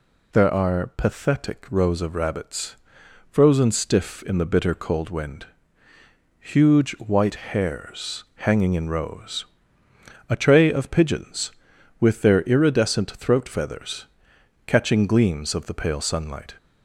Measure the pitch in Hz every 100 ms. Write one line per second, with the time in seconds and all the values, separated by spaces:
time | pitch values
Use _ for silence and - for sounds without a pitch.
0 | _ _ _ 113 98 98 92 90 90 -
1 | 107 - - 139 - - - 95 90 85
2 | 82 85 80 - - - - - _ _
3 | - - _ - 147 135 123 - - 104
4 | - - - 92 82 95 90 82 - 80
5 | 80 82 73 67 - _ _ _ _ _
6 | _ _ _ _ - 143 151 147 139 -
7 | 110 101 104 - - 104 90 71 - -
8 | - - - - - 107 92 87 80 82
9 | 76 - - - - _ _ _ _ _
10 | - - _ 117 - 143 160 143 - -
11 | 160 65 - - - _ _ _ _ _
12 | 113 107 110 95 - 127 156 127 110 -
13 | 95 - - 127 - - 76 - - -
14 | - _ _ _ _ _ - 117 - 107
15 | 101 110 107 76 76 90 - - 85 73
16 | - 80 76 69 - - _ _